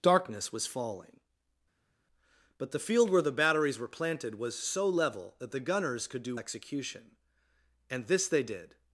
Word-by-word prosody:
Darkness 180 - +4
was - - -2
falling; - - -7 1.4
but - - -7
the 150 - -2
field 230 -1 +4
where 180 -2 +7
the 145 -2 +1
batteries 150 -2 +4
were 120 0 -7
planted 165 -10 -4
was 120 0 -4
so 195 +1 0
level 160 - 0
that 125 - -12
the 135 - -3
gunners 160 - -1
could 130 -2 -8
do 125 0 -5
execution. 120 +4 -8 0.7
And 125 -1 -5
this 190 +1 +4
they 140 - +3
did. 115 - -11
145 Hz, 160 wpm, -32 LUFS, 120-180 Hz, 1.4 s, where